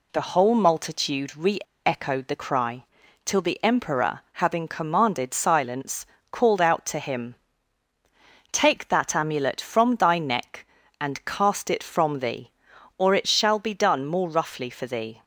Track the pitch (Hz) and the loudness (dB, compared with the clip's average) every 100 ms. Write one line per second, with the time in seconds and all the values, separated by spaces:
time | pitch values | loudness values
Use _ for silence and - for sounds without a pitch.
0 | _ 156 - 180 202 233 180 160 - 156 | _ -6 0 4 4 6 4 2 -6 -6
1 | - 139 139 147 175 208 - _ 165 - | -4 -4 -6 -2 -2 -2 -10 _ -4 -2
2 | - 131 131 - - 135 120 123 _ _ | -4 -4 -4 -8 -2 -2 -2 -6 _ _
3 | _ _ - 196 175 - 220 247 - 131 | _ _ -2 0 0 0 2 0 0 0
4 | 117 - _ - 175 170 160 - 156 170 | 0 -4 _ -2 -2 -2 -6 -6 -2 2
5 | 226 147 127 - 190 160 123 127 - - | 2 0 -4 -2 2 2 2 -6 -8 -10
6 | - _ _ - 233 202 165 - - 156 | -12 _ _ 2 2 4 4 2 -2 -8
7 | 143 127 120 120 _ _ _ _ _ _ | -6 -6 -6 -14 _ _ _ _ _ _
8 | _ _ _ _ _ - 294 269 - 170 | _ _ _ _ _ 2 2 2 0 0
9 | 139 165 156 151 135 - - 226 240 240 | 2 -2 0 0 -2 -4 0 2 4 4
10 | - 175 147 123 - - - _ _ _ | 4 2 0 -4 -4 -20 -20 _ _ _
11 | 143 139 - - 202 196 - - - - | -6 -6 -8 0 0 0 -4 -4 -2 0
12 | 156 143 123 113 123 _ _ - - - | 2 0 -4 -6 -12 _ _ -20 -20 0
13 | 185 196 - - 214 214 220 202 202 143 | 2 4 2 2 2 2 -2 0 2 2
14 | 139 180 175 160 - - 123 - 123 123 | 0 -2 0 -2 -2 -8 -10 -8 -6 -6
15 | 110 110 | -6 -12